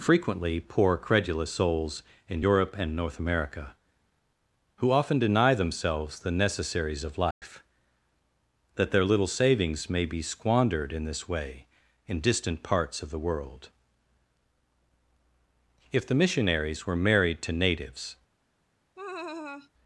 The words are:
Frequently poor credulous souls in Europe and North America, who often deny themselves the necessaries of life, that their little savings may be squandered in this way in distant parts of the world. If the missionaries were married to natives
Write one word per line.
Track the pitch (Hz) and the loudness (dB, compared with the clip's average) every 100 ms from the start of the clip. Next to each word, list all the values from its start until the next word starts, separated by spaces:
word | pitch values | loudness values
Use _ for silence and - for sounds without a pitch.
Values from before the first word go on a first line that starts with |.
Frequently | - 170 147 92 87 82 | 4 2 2 -2 -2 -2
poor | - - 95 87 | -2 2 4 2
credulous | - 110 87 80 78 | 2 2 2 -4 -4
souls | - 90 82 78 - _ _ - | 0 2 2 -2 -8 _ _ -8
in | 85 | 0
Europe | 92 98 92 104 | 4 4 2 -2
and | 85 | -4
North | 80 82 - | -2 -4 -4
America, | 82 85 73 - 69 - _ _ _ _ _ _ _ _ _ | -2 -2 -2 -8 -14 -18 _ _ _ _ _ _ _ _ _
who | _ 123 | _ 2
often | 135 147 147 | 2 2 2
deny | 113 104 127 | 4 6 6
themselves | 123 85 - 87 78 78 - | 4 0 0 -2 -2 -4 -6
the | 92 | -4
necessaries | 87 101 - 90 90 78 73 | 2 0 0 -4 -2 -2 -4
of | 76 76 | -6 -2
life, | 87 - - - _ _ _ _ _ _ _ _ _ _ _ | -2 -2 -16 -20 _ _ _ _ _ _ _ _ _ _ _
that | - 92 | -2 2
their | 101 | 2
little | 95 107 | 4 2
savings | 95 - 131 123 85 78 - | 2 2 2 2 0 -2 -4
may | 87 | -2
be | 85 85 | -2 -4
squandered | 82 - 110 120 123 82 71 | -8 -6 0 2 2 0 -4
in | 80 | -6
this | 78 73 - | -6 -8 -6
way | 85 69 67 - _ _ _ | -6 -6 -12 -20 _ _ _
in | - 87 | -8 0
distant | 113 113 - 80 | 0 0 -2 -6
parts | - 92 80 - | 0 0 0 -6
of | 73 | -8
the | 78 | -6
world. | 82 78 67 67 - _ _ _ _ _ _ _ _ _ _ _ _ _ _ _ _ _ _ _ _ _ _ | -4 -4 -6 -16 -20 _ _ _ _ _ _ _ _ _ _ _ _ _ _ _ _ _ _ _ _ _ _
If | 135 | -2
the | - 131 | 0 2
missionaries | 180 147 98 82 78 78 | 2 2 2 2 0 -4
were | - 87 98 | -2 0 4
married | 104 87 80 | 4 4 0
to | - | -4
natives | 82 92 78 65 - - - _ _ _ _ _ _ _ - 392 359 330 320 302 285 285 _ | 0 2 0 -6 -12 -14 -16 _ _ _ _ _ _ _ -16 -12 -10 -10 -10 -12 -14 _ _